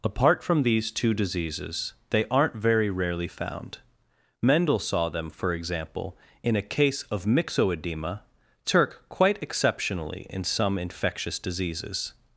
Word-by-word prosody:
Apart - - +4
from 165 -5 +3
these 110 -2 +2
two 115 0 +2
diseases 90 -7 -3 0.2
they 110 0 +3
aren't 140 +1 +3
very 110 -1 +3
rarely 90 -2 -2
found; - - -8 0.6
Mendel 145 +5 +4
saw 85 0 0
them 80 -1 -5
for 90 +3 -2
example 85 -2 -5 0.3
in 120 -2 +2
a 100 - +1
case 140 +7 +2
of 105 -2 -5
myxoedema, 90 - 0 0.4
Türk - - +3
quite 195 +2 +3
exceptionally - - -1
in 95 -1 -5
some 100 -1 +1
infectious 90 0 -3
diseases. 90 -2 -4
100 Hz, 130 wpm, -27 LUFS, 85-115 Hz, 0.6 s, Apart